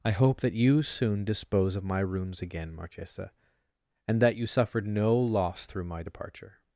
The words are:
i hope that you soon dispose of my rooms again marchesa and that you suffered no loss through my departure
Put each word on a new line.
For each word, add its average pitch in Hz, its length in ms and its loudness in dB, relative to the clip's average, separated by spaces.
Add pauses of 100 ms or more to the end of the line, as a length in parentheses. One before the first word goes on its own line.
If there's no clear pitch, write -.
i 113 80 0
hope 127 300 2
that 117 120 0
you 131 280 6
soon 104 440 0
dispose 98 500 0
of 95 80 -4
my 95 160 -2
rooms 92 420 -2
again 82 320 -8
marchesa 82 580 -12 (760)
and 113 140 2
that 117 140 6
you 117 120 -4
suffered 110 400 0
no 107 320 2
loss 107 480 0
through 92 180 -8
my 85 200 -8
departure - 580 -14 (160)